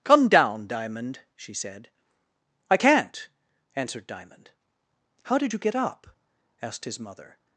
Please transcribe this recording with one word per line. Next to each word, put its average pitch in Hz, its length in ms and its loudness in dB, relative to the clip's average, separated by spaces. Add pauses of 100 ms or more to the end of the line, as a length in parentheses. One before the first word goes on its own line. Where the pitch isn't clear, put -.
"Come 285 260 6
down, 110 360 4
Diamond," 113 540 -8 (160)
she - 180 -18
said. 101 380 -14 (800)
"I 190 60 6
can't," 247 520 2 (480)
answered 117 320 -8
Diamond. - 440 -18 (720)
"How 254 140 -2
did 269 160 -2
you 220 60 -4
get 214 160 -2
up?" 247 320 -6 (560)
asked 113 240 -12
his 120 140 -12
mother. 98 380 -18 (180)